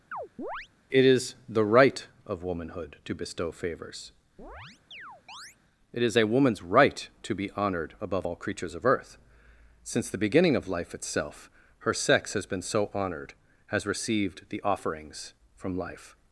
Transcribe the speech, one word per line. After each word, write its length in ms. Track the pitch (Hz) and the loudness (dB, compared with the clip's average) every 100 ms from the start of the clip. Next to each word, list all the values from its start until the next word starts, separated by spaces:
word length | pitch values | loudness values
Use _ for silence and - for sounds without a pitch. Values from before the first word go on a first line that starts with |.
| _ - 415 - 392 - - _ _ | _ -14 -12 -10 -10 -10 -14 _ _
It 140 | 131 | 4
is 300 | 131 127 - - - | 6 6 2 -12 -2
the 160 | 110 | 0
right 420 | 107 117 139 - - _ - | 6 8 6 4 -14 _ -8
of 160 | 95 | -6
womanhood 540 | 90 87 80 90 76 - | -4 -6 -6 -10 -12 -14
to 100 | - | -10
bestow 380 | 85 85 - 85 | -8 -8 -6 -6
favors. 580 | - 90 80 - - - _ _ - 277 - - - _ - 1077 719 - 855 - _ _ _ _ | -4 -8 -6 -12 -14 -18 _ _ -20 -18 -18 -20 -20 _ -18 -18 -20 -20 -20 -20 _ _ _ _
It 100 | 120 | 0
is 140 | 120 117 | 2 4
a 100 | 107 | 4
woman's 340 | 123 139 104 | 4 4 2
right 460 | 87 110 135 - - _ | 4 6 6 4 -14 _
to 100 | - | -6
be 160 | 101 98 - | -4 -2 0
honored 380 | 101 87 76 - | 0 0 -6 -8
above 260 | 98 92 | -2 -2
all 100 | 85 | -2
creatures 380 | 85 - 95 90 | -6 -6 -6 -8
of 140 | 82 117 | 0 2
earth. 320 | 127 - - _ - - - - _ | 2 -2 -20 _ -20 -20 -20 -20 _
Since 260 | - 123 - | -4 -4 -2
the 80 | 98 | -2
beginning 400 | 104 135 180 110 | 4 6 6 2
of 100 | 95 | 0
life 280 | 87 85 | -6 -6
itself 560 | - - 95 73 - - _ _ _ | -10 -4 -2 -4 -10 -20 _ _ _
her 120 | 113 | -2
sex 400 | 98 - 127 - | 0 2 2 2
has 140 | 107 - | -6 -4
been 160 | 95 | -6
so 260 | - 110 104 | -2 -2 0
honored 400 | 101 95 78 69 - _ _ _ | -2 -4 -4 -12 -18 _ _ _
has 180 | 104 | -4
received 640 | 101 95 - 107 98 - - | -2 -4 -2 0 0 -4 -12
the 140 | - | -4
offerings 720 | 101 95 101 78 76 - - _ _ _ | -2 -2 -2 -6 -12 -16 -18 _ _ _
from 180 | 98 | -6
life. 400 | 90 87 - - - _ | -4 -6 -10 -18 -20 _